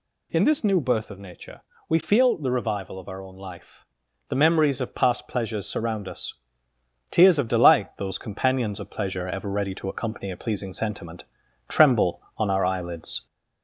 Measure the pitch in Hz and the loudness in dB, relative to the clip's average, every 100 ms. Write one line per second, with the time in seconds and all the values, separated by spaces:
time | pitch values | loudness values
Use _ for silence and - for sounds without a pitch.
0 | _ _ _ 165 226 302 202 190 127 113 | _ _ _ 2 4 4 2 2 2 0
1 | - 95 95 87 - - _ _ _ 165 | 0 -10 -10 -12 -14 -16 _ _ _ -2
2 | - 214 254 185 135 123 107 101 95 95 | 4 4 4 2 0 0 0 -4 -6 -10
3 | 92 95 95 95 95 87 - - _ _ | -8 -8 -10 -10 -10 -10 -14 -20 _ _
4 | _ _ _ 131 156 165 151 135 123 - | _ _ _ 2 2 4 2 0 -4 2
5 | 127 120 - 127 110 107 95 117 113 110 | 2 2 -4 -4 -2 -4 -4 -4 -2 -4
6 | 92 87 - - _ _ _ _ _ _ | -6 -8 -10 -12 _ _ _ _ _ _
7 | _ - 190 151 117 117 139 139 98 - | _ 4 6 6 2 4 6 4 -2 -6
8 | 98 - - 98 131 131 110 101 101 - | -6 -6 -8 -2 0 0 -2 -4 -8 -4
9 | 98 95 90 90 101 101 98 92 95 - | -4 -2 -4 -4 -4 -2 -4 -4 -6 -4
10 | 113 - 101 90 - 104 95 90 110 104 | -6 -4 -8 -6 -2 -2 -2 -4 -4 -4
11 | 85 85 - _ _ _ _ - 147 113 | -10 -12 -16 _ _ _ _ 4 4 4
12 | 90 - _ - 104 98 92 92 87 85 | 0 -2 _ -4 -2 0 0 -2 -4 -6
13 | - - _ _ _ _ | -2 -2 _ _ _ _